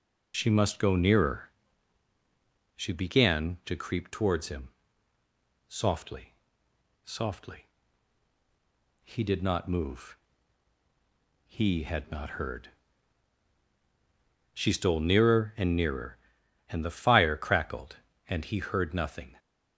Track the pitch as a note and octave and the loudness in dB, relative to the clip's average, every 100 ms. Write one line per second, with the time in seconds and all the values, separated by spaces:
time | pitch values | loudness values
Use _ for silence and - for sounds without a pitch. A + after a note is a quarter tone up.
0 | _ _ _ - A#2 G#2+ G2+ - G2+ F#2 | _ _ _ -2 2 4 2 2 2 4
1 | F2+ G#2+ D2 A#1+ - _ _ _ _ _ | 6 6 4 -2 -12 _ _ _ _ _
2 | _ _ _ _ _ _ _ - - D#2+ | _ _ _ _ _ _ _ -10 -8 -6
3 | F2+ C3+ A2+ D#2 D#2+ F2+ - - - F2+ | 2 4 4 4 -2 -6 -8 -8 -4 -6
4 | - - G#2+ E2+ - C#2 C2 _ _ _ | -6 -2 0 0 -4 -10 -12 _ _ _
5 | _ _ _ _ _ _ _ - G#2+ E2 | _ _ _ _ _ _ _ 0 0 0
6 | - - - _ _ _ _ _ _ _ | -6 -16 -16 _ _ _ _ _ _ _
7 | - - A2+ - - - _ _ _ _ | -16 -6 -6 -6 -14 -20 _ _ _ _
8 | _ _ _ _ _ _ _ _ _ _ | _ _ _ _ _ _ _ _ _ _
9 | _ - G2+ F#2 F#2+ F2 F2+ F2+ C#2+ B1 | _ -4 -2 0 2 0 0 -2 -2 -8
10 | - - _ _ _ _ _ _ _ _ | -16 -20 _ _ _ _ _ _ _ _
11 | _ _ _ _ _ - G#2+ E2+ D2+ D#2+ | _ _ _ _ _ -2 0 0 -2 -6
12 | - D#2+ C#2 - C#2 B1 - _ _ _ | -6 -10 -8 -8 -8 -8 -14 _ _ _
13 | _ _ _ _ _ _ _ _ _ _ | _ _ _ _ _ _ _ _ _ _
14 | _ _ _ _ _ - - F#2+ F#2+ D#2+ | _ _ _ _ _ -4 -2 0 0 0
15 | E2 G2 A#2 A2+ A2 - F2+ E2+ E2 C2 | 4 4 6 4 0 -2 0 0 0 -4
16 | B1 - _ _ _ _ _ E2+ D#2+ - | -10 -16 _ _ _ _ _ -6 -6 -2
17 | - A#2 D#2+ D2+ - F#2 - - - - | 4 6 6 0 0 0 0 -10 -12 -20
18 | _ _ - F2 - G#2 - G2 E2+ F2+ | _ _ -6 -6 -4 -6 -4 -4 -2 -4
19 | D#2 - B1+ - _ _ _ | -6 -8 -18 -20 _ _ _